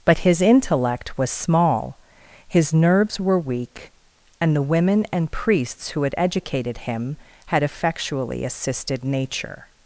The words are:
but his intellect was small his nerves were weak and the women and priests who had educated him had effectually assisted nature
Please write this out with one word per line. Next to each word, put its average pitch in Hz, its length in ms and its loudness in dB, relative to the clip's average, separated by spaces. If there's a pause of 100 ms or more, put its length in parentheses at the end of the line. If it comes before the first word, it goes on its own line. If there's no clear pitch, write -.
but 165 140 4
his 175 220 4
intellect 165 760 2
was 131 120 0
small 160 680 0 (480)
his 165 260 2
nerves 180 460 4
were 190 200 2
weak 123 520 -6 (480)
and 160 160 2
the 147 60 2
women 175 500 2
and 165 200 -2
priests - 600 -2
who 147 120 -2
had 139 140 -2
educated 143 640 -4
him 123 380 -6 (300)
had 151 160 0
effectually 131 800 -4
assisted 127 640 -4
nature - 600 -6 (180)